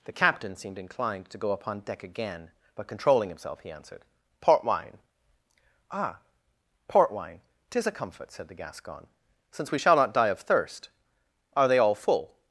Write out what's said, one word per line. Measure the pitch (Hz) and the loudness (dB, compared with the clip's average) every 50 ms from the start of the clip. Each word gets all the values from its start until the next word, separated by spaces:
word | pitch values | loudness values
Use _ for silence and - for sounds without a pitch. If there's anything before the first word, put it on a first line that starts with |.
| _ | _
The | - | -14
captain | - - 180 175 151 - - 98 92 | -2 2 2 2 2 0 -10 -12 -12
seemed | - - 101 95 98 | -12 -12 -12 -12 -12
inclined | 92 90 - - 123 113 101 95 92 _ | -14 -14 -8 -6 -4 -4 -4 -6 -12 _
to | - | -12
go | 101 107 104 | -6 -2 -2
upon | 101 - - 110 104 104 | -2 -2 -4 -8 -8 -8
deck | 101 - 101 - - | -8 -10 -12 -12 -12
again, | 92 90 - 113 101 87 82 82 85 _ _ _ _ _ | -14 -10 -8 -8 -8 -8 -12 -14 -18 _ _ _ _ _
but | - 104 | -14 -12
controlling | - 117 104 - 147 139 120 104 92 | -12 -12 0 4 4 4 4 2 -2
himself | 85 - - - 73 - | -8 -10 -10 -12 -12 -10
he | - 85 | -12 -16
answered: | 80 76 - - - - _ _ _ _ _ _ _ _ | -16 -16 -16 -20 -20 -20 _ _ _ _ _ _ _ _
"Port | - 175 156 - - | 4 4 4 4 4
wine." | 113 101 82 - - - - _ _ _ _ _ _ _ _ _ _ _ _ _ _ _ _ _ _ | 0 -2 -2 -2 -10 -20 -20 _ _ _ _ _ _ _ _ _ _ _ _ _ _ _ _ _ _
"Ah! | - 196 196 110 82 - _ _ _ _ _ _ _ _ _ _ _ _ _ | -8 -6 -6 -6 -8 -12 _ _ _ _ _ _ _ _ _ _ _ _ _
port | - - 202 170 - | 2 4 4 4 4
wine! | 104 101 85 82 85 85 _ _ _ _ _ _ | 0 -10 -10 -12 -14 -20 _ _ _ _ _ _
'tis | - 240 - | -6 -4 -4
a | 220 | -4
comfort," | 202 - 123 92 82 - - _ | -6 -6 -10 -10 -10 -14 -16 _
said | - - 90 78 | -14 -16 -14 -14
the | 95 | -12
Gascon, | 87 85 78 - - _ 87 78 71 - _ _ _ _ _ _ _ _ _ | -12 -12 -12 -14 -14 _ -14 -16 -16 -16 _ _ _ _ _ _ _ _ _
"since | - - 156 - | -10 -10 -6 -4
we | 160 | -4
shall | 139 - 190 170 | 2 6 6 6
not | 147 131 104 - | 6 4 4 4
die | 127 117 104 | 2 2 2
of | 95 - | 0 -2
thirst. | - - 196 131 80 - - - - _ _ _ _ _ _ _ _ _ _ _ _ _ _ | 0 2 2 2 2 -2 -10 -18 -20 _ _ _ _ _ _ _ _ _ _ _ _ _ _
Are | 143 135 | 2 4
they | 127 127 127 | 4 6 4
all | 113 104 104 | 4 4 2
full?" | - - - 151 80 69 - _ _ _ _ | 0 0 0 0 0 -2 -8 _ _ _ _